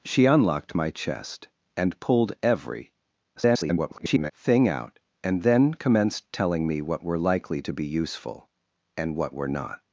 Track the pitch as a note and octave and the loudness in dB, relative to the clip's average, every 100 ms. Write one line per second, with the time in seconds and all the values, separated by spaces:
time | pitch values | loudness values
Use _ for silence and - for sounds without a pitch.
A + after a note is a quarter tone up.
0 | - - B2+ D3+ G2 D2 - E2+ D#2+ - | 0 4 6 6 4 0 -4 -4 -2 -4
1 | - A#1+ - - - _ _ - F2+ - | -8 -8 -10 -16 -20 _ _ -4 -4 -2
2 | - A#2+ A2 - A#2 G2+ C2 A#1 - _ | 2 2 2 0 0 0 -4 -12 -12 _
3 | _ _ _ - A#2+ A#2+ - E2+ D#2 - | _ _ _ 0 2 2 0 -2 -2 -6
4 | - - D2+ _ - B2 A#2 C2+ A#1 _ | -2 -2 -2 _ 0 4 2 0 -8 _
5 | _ _ F#2 F#2 A2+ A#2+ C#3+ D#3 C3 A2 | _ _ -4 0 4 4 4 2 2 4
6 | G#2 - _ - F#2 E2+ D#2+ D2+ D2+ E2 | 4 -2 _ -2 0 0 -2 -2 -4 -4
7 | F2 E2+ F2+ F#2 - D2 C#2 C2+ D2 D#2+ | -2 0 0 0 -2 -6 -4 -6 -4 -2
8 | D#2+ - B1 A1 _ _ _ _ _ - | -4 -6 -12 -14 _ _ _ _ _ -6
9 | E2 D#2 C#2+ C2+ C#2 C#2+ C2 - _ | -4 -2 -4 -4 -4 -4 -6 -12 _